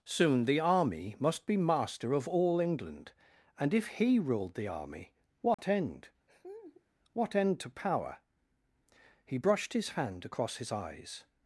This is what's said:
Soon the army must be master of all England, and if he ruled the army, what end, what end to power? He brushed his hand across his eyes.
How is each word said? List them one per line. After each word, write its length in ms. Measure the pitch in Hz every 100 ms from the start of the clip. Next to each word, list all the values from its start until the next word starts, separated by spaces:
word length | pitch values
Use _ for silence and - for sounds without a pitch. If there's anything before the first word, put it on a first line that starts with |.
Soon 420 | - - 165 127
the 140 | 117 147
army 560 | 160 185 147 80 92 -
must 260 | 143 -
be 120 | - 202
master 560 | 165 156 110 - 117
of 140 | 139 147
all 320 | 175 180 170
England, 540 | 170 160 82 76 - _ _ _ _ -
and 140 | 143
if 260 | 220 214 -
he 180 | 240 247
ruled 360 | 143 113 92
the 120 | 101 101
army, 460 | 82 71 76 - _ _ _
what 260 | 226 226 185
end, 420 | 202 151 - - _ _ _ 359 427 370 - _ _ _
what 220 | 233 226 202
end 240 | 196 185
to 100 | -
power? 500 | - 196 147 65 - _ _ _ _ _ _ _ _ - _ -
He 120 | 127
brushed 360 | 185 208 -
his 180 | 240 -
hand 340 | - 123 92
across 320 | - - 117 -
his 140 | 117
eyes. 560 | 107 82 76 - - _ _